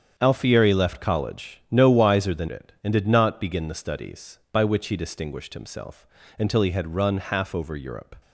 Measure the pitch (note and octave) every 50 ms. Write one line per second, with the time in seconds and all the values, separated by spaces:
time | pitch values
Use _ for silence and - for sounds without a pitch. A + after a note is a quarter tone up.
0 | _ _ _ _ B2 C3 C3 - - B2+ A#2+ A#2 A2+ G#2 G2 F#2+ F#2 F2 - -
1 | - A2 F2 D#2 C2+ A#1 - - - - - _ _ _ A#2+ A#2+ C3 C3 B2 A#2
2 | A2+ G#2 G2+ G2+ F#2+ G2 F2 D#2 E2+ D#2 - - - _ _ _ - G2+ G#2+ G#2+
3 | F#2+ G#2+ A2+ A#2 A2+ G#2+ - - G2+ F2 F2 F2 D#2+ D#2 D#2 - - E2+ D2 -
4 | G#1+ G1+ G1+ - - - - _ _ _ - A2 A2 G#2 G#2+ G2+ - - G#2+ E2
5 | E2 - - - E2 D2+ C2+ C2 - - - - A1+ - - - - - - _
6 | _ _ _ _ - - _ - G#2+ G2+ - A2+ G2+ F#2 E2+ G2 E2 D#2+ E2 F#2+
7 | G2+ G2+ G2+ F#2+ F#2 - G2+ F#2+ F#2+ - - F2 D#2+ D2+ D#2 C#2+ C2 B1+ A#1+ G1+
8 | - _ - - _ _